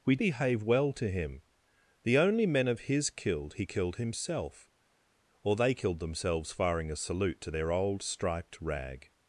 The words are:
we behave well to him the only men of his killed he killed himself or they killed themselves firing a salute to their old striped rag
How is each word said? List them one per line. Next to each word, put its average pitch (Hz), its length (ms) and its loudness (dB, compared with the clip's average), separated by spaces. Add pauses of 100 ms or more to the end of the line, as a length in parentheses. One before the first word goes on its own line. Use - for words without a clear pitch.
we 131 120 4
behave 131 460 2
well 131 320 4
to 110 160 -2
him 76 320 -4 (600)
the 120 140 4
only 208 280 4
men 135 220 2
of 120 140 0
his 143 280 0
killed 76 440 -4
he 101 120 -2
killed 90 300 -2
himself 113 760 -6 (720)
or 104 120 4
they 123 200 4
killed 87 240 0
themselves 82 520 -2
firing 85 400 0
a 78 60 -4
salute 90 440 -2
to - 100 -8
their 80 200 -2
old 98 300 0
striped - 600 -4
rag 67 500 -6 (180)